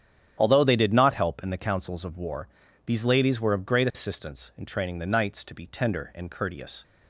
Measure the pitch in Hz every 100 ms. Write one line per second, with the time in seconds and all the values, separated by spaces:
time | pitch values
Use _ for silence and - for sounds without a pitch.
0 | _ _ _ - 110 139 135 120 107 117
1 | 135 104 87 - 95 92 110 95 92 87
2 | 92 87 87 71 71 _ _ _ - 117
3 | 120 131 131 123 110 101 95 123 127 -
4 | - - 80 71 - - - - 92 87
5 | 87 113 104 - - 85 85 - 120 87
6 | 67 85 87 - 98 82 64 - - _